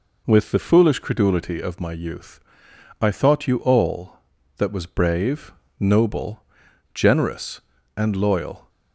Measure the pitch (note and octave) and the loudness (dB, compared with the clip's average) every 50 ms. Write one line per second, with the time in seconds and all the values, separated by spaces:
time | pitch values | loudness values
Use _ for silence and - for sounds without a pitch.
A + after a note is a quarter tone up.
0 | _ _ _ _ _ - A2 G#2+ - - - G2 - - E3 F3 F3+ D#3+ C#3 - | _ _ _ _ _ 2 2 2 4 2 -4 -4 0 4 4 6 6 6 2 0
1 | - - A2+ - G#2 G2 F#2 E2+ - - F2 E2 D#2+ F2+ F2 - F2+ E2 E2+ E2 | -4 -6 -2 0 2 2 2 0 -2 -6 -8 -6 -6 -8 -8 -8 -8 -8 -8 -8
2 | E2+ E2+ E2 - - - - _ _ _ _ _ _ - - - - - - _ | -8 -8 -10 -10 -14 -20 -20 _ _ _ _ _ _ -20 -20 -20 -20 -20 -6 _
3 | A2+ G#2+ F#2+ - - C#3 D3+ C#3+ - - B2+ - - B2+ C3 A#2+ F2+ E2 E2 F2 | -2 -2 0 2 2 2 2 2 0 -4 -4 -2 2 2 2 2 2 0 -4 -8
4 | F#2 F#2 - _ _ _ _ _ _ _ _ - G#2 G2 G#2 F#2+ E2+ - _ - | -12 -16 -20 _ _ _ _ _ _ _ _ -4 -4 -4 -4 -8 -8 -6 _ 0
5 | F2+ E2+ E2+ E2+ F#2+ B2 D3 D#3 - - - _ _ _ _ _ G2 G2 G2+ G#2+ | 0 0 0 0 -2 -4 -4 -6 -10 -20 -20 _ _ _ _ _ 0 2 2 2
6 | A#2 G#2+ - - C2+ - A2 _ _ _ _ _ _ _ _ _ _ _ _ - | 2 0 -4 -6 -8 -8 -12 _ _ _ _ _ _ _ _ _ _ _ _ 2
7 | - G2 B2 D#3+ C3+ D#2 - - - - - - _ _ _ _ _ _ _ G#2+ | 2 4 4 4 0 -4 -6 -8 -14 -14 -14 -18 _ _ _ _ _ _ _ -4
8 | G#2+ A2 G2+ F#2+ G2+ G#2 G2 F2 D2+ C#2 - - _ _ _ _ _ _ | -4 -2 -2 -2 0 0 0 -2 -4 -8 -12 -14 _ _ _ _ _ _